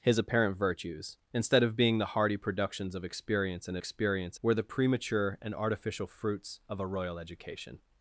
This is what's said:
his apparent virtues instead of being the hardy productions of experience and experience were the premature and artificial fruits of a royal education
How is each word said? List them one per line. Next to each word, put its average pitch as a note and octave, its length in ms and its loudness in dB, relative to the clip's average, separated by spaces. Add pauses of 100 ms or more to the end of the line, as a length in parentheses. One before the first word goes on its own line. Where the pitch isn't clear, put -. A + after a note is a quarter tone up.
his A#2 160 4
apparent G#2+ 400 2
virtues F2 600 -4 (140)
instead B2 300 4
of A2+ 140 2
being A2+ 240 6
the G2+ 180 0
hardy G#2+ 180 4
productions G2 600 -2
of F#2 100 -6
experience F#2+ 640 -2
and F2+ 100 -4
experience F#2+ 680 -2
were A2+ 100 4
the A2 100 2
premature A2+ 800 0
and G#2 140 -8
artificial G#2+ 500 -2
fruits - 640 -6
of G#2 100 -6
a F#2+ 100 -4
royal F2+ 300 -4
education E2 640 -12 (200)